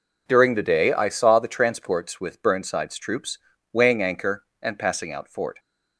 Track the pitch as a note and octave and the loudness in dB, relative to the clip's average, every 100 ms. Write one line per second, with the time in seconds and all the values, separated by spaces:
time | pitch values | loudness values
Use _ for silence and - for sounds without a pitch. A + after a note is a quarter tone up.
0 | _ _ _ B2+ B2+ A2 F2+ D#2+ G2+ - | _ _ _ 4 4 2 0 2 2 0
1 | G#2 - A#2 A2+ A#2+ - A#2 A2 - F2 | -2 2 4 4 2 -2 -2 -2 -4 -4
2 | F2 - F2 - A2 F#2+ F2 E2 D2+ - | -4 -10 -10 -2 -2 -2 -4 -6 -6 -10
3 | - A#2+ - - _ _ _ A2+ B2 A#2 | -8 -8 -8 -14 _ _ _ 2 2 2
4 | F#2 F2 G2+ G2+ _ _ A#2+ G#2 G2 - | -2 -4 -6 -6 _ _ -10 -4 -4 -4
5 | F2 C#2+ - - D#2 - _ _ _ | -8 -12 -12 -8 -8 -10 _ _ _